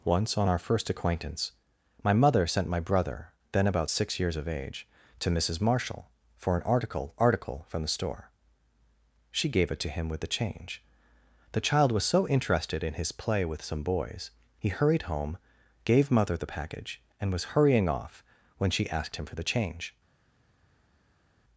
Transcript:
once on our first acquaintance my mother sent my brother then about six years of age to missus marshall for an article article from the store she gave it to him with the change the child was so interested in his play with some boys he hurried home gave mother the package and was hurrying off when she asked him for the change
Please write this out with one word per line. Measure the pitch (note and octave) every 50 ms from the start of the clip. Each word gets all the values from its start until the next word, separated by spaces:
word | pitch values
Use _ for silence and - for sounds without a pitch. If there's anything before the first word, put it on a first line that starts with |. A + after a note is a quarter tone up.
| _
once | - F2 F#2 A2 - -
on | - G2+
our | F#2+ F2+ E2+
first | - - A#2 A2 - -
acquaintance | F#2 - - F2 E2+ E2 - D2+ D2+ - - - _ _ _ _ _ _ _ _ _ -
my | - G#2
mother | G#2 A2 C3+ D3 C3 G#2 F2
sent | D#2+ - G2+ F2 -
my | F2 E2+
brother | E2 - G2 F#2 F2 D2 A#1 - D2+ - _ _ _ _
then | - G2 G2
about | G2+ F#2+ F2 D#2 -
six | - - G#2+ - - -
years | F#2 F2 D#2+
of | D#2 D2 E2
age | D#2+ C#2 C2+ - - - - _ _ _ _ _ _ -
to | - F2+
missus | E2+ E2 - - E2 D#2+
marshall | G2+ A2+ B2 B2+ - - - - - _ _ _ _ _ _
for | _ - F#2+ F2+
an | F2
article | - - B2 B2 A#2 - - C#2+ C#2 C#2+ _
article | - A2+ A#2+ G#2+ - - - C2 C#2+ - _
from | - E2+
the | D#2 D2+
store | - - F#2+ D#2+ - - - - _ _ _ _ _ _ _ _ _ _ _ _ _ _ _ _ _ _ _ _
she | - - -
gave | D3+ B2+ F#2+ F2 -
it | - -
to | - E2
him | D2+ E2+ E2 D#2+
with | D#2+ D#2
the | -
change | - - - A#2+ G2 F2 - F2+ F2 - - _ _ _ _ _ _ _ _ _ _ _ _ _ _
the | - A2
child | - - D3 D3 D3 B2+
was | A2+ G2+
so | - - - F#3 F#3+
interested | - C#3 C3 - - F#2+ D#2 - - E2 D2
in | D2 D#2+ D#2
his | - E2 -
play | - - - - A2 G2+ F2+
with | D#2+ D#2 D2
some | - - D#2+ D2+
boys | D2 F2 F#2 F2 B1+ A1+ - - - - _ _ _ _ _ _
he | - G#2
hurried | F2 - D3 D3 E3 D#3+
home | - - D#2+ D2 D2 D2 E2 - _ _ _ _ _ _ _ _ _
gave | - A#2 C3+ C#3 C#3
mother | C3 A2+ G#2 - F2
the | E2 - - -
package | D#2+ D2+ D#2+ - - A2 - - - _ _ _ _
and | G#2 G2
was | F#2 F2 - - -
hurrying | D3+ D3+ C#3+ C3 A2+ F#2+ E2+
off | C#2 A#1+ A1 - - - _ _ _ _ _ _ _ _
when | G2 F#2+
she | - - A2 -
asked | D#2+ D#2+ D2 - -
him | - D2+
for | - -
the | E2 D#2+
change | - - A#2+ G#2+ E2+ D#2 E2 - - _ _ _ _ _ _ _ _ _ _ _ _ _ _ _ _ _ _ _ _ _ _ _ _ _ _ _ _ _ _ _ _ _